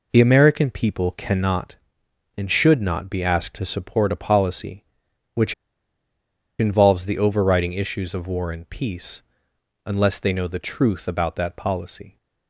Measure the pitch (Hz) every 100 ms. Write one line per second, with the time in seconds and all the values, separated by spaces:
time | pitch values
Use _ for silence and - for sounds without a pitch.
0 | _ 120 120 131 151 - 139 - 107 -
1 | 90 - - 95 95 92 - - _ _
2 | _ _ _ - 98 - 160 143 98 82
3 | 95 95 90 87 - - 95 107 - -
4 | 104 101 - 107 95 - 98 98 _ _
5 | _ _ _ - 110 - _ _ _ _
6 | _ _ _ _ _ - 107 101 101 90
7 | 95 98 104 104 95 92 87 92 98 -
8 | 90 92 90 90 87 82 85 - 127 87
9 | - - _ _ _ _ _ _ - 101
10 | 101 - 101 92 90 87 - - 131 92
11 | - 87 82 - 87 - 98 92 87 -
12 | 98 _ _ _